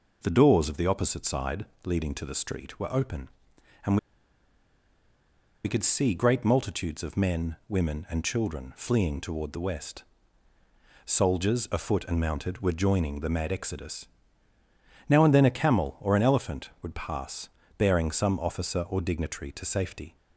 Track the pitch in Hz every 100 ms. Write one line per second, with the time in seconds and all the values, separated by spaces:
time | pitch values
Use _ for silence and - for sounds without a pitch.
0 | _ _ - 85 143 92 76 76 87 98
1 | - - - 71 67 80 - _ 90 87
2 | 76 71 69 73 - 67 - - 101 131
3 | 131 73 65 _ _ _ _ _ - 101
4 | _ _ _ _ _ _ _ _ _ _
5 | _ _ _ _ _ _ 101 - - -
6 | 139 87 123 127 110 127 104 - 85 76
7 | 80 101 95 82 82 80 - 101 82 76
8 | - 82 - 120 107 76 65 - - 120
9 | 87 71 - 78 76 85 92 82 - -
10 | _ _ _ _ _ _ _ _ _ -
11 | - - 95 92 98 120 - - - 101
12 | - 85 80 76 - 90 95 82 98 98
13 | 76 71 80 82 78 95 - 71 71 -
14 | - _ _ _ _ _ _ _ _ -
15 | - 147 156 139 131 127 156 110 71 -
16 | 98 101 120 139 - 69 - - - -
17 | - 73 65 - - _ _ - 101 87
18 | 80 - 101 98 85 - 90 90 - 92
19 | 87 80 80 - 71 - - 101 92 -
20 | 80 _ _